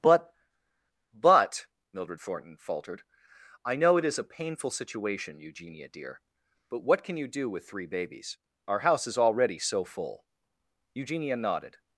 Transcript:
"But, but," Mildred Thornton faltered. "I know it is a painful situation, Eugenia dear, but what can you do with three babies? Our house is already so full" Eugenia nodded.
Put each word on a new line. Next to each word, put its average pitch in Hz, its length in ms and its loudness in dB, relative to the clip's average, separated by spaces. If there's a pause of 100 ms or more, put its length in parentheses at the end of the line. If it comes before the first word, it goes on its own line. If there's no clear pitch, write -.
"But, 165 320 6 (800)
but," 117 540 6 (260)
Mildred 90 280 -8
Thornton 85 380 -8
faltered. 85 460 -8 (640)
"I 123 100 -2
know 170 220 4
it 165 80 2
is 139 140 -2
a 117 40 -6
painful 160 480 -8
situation, 101 720 -6
Eugenia 78 480 -16
dear, 65 320 -14 (480)
but 120 120 -6
what 151 220 2
can 175 140 -8
you 143 100 -6
do 131 220 -6
with 92 180 -8
three 95 200 -10
babies? 87 500 -8 (300)
Our 101 140 0
house 156 260 2
is 117 100 -6
already 113 420 4
so 98 240 -2
full" 73 420 -8 (680)
Eugenia 143 420 -4
nodded. 95 440 -4 (180)